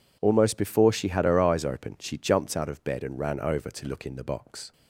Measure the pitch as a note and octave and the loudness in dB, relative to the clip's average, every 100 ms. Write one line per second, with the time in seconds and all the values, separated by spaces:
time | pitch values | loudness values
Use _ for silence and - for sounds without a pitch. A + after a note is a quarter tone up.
0 | _ _ G#2 A2 A2 - G2+ - A2 G#2+ | _ _ 2 4 4 2 -2 4 4 4
1 | G2 F2+ F2 F2 F2+ E2 D2+ B1+ - G1+ | -2 0 2 4 4 2 -2 -6 -10 -12
2 | - - - F#2+ - E2 D2 C#2+ - B1+ | -10 -8 0 0 0 -6 -6 -6 -6 -6
3 | C2+ C2 D2 C#2 D2+ D2+ B1+ - C2+ C2+ | -6 -6 -4 -2 -2 -2 -4 -10 -10 -8
4 | C2 C2 B1+ B1+ _ - - _ | -10 -10 -8 -8 _ -18 -18 _